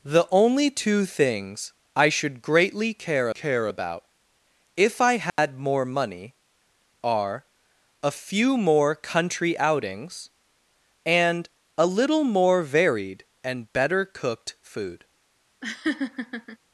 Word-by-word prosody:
The 165 +4 +3
only 245 +9 +5
two 210 -7 +1
things 105 - -2 0.2
I 150 - +6
should 145 -5 -2
greatly 185 - +2
care 140 - -1
care 120 -3 -2
about 85 -4 -7 0.7
if 210 +6 +3
I 245 0 +5
had 150 - -2
more 135 -1 -1
money 125 -5 -6 0.7
are 105 -4 -2 0.6
a 145 - +1
few 220 - 0
more 155 -7 +3
country 170 +2 -1
outings 140 -11 -2 0.8
and 170 0 +3 0.3
a 160 +2 +4
little 270 - +2
more 185 -7 +3
varied 105 - 0 0.2
and 125 -4 -7
better 185 +10 +1
cooked 195 - -7
food. - - -11
155 Hz, 110 wpm, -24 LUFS, 130-190 Hz, 0.8 s, I